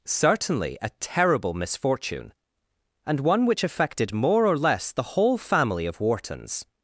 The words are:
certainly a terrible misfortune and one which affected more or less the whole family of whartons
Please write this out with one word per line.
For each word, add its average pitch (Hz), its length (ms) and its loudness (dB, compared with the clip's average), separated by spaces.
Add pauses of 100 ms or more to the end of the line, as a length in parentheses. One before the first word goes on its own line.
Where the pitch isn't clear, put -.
certainly 151 760 0
a 107 80 -4 (100)
terrible 147 540 2
misfortune 87 800 -4 (720)
and 151 140 0
one 185 240 2
which 240 200 2
affected 127 500 -2
more 180 320 2
or 180 100 4
less 143 360 0
the - 240 -6
whole 233 200 4
family 110 500 0
of 85 140 -6
whartons 104 640 -4 (180)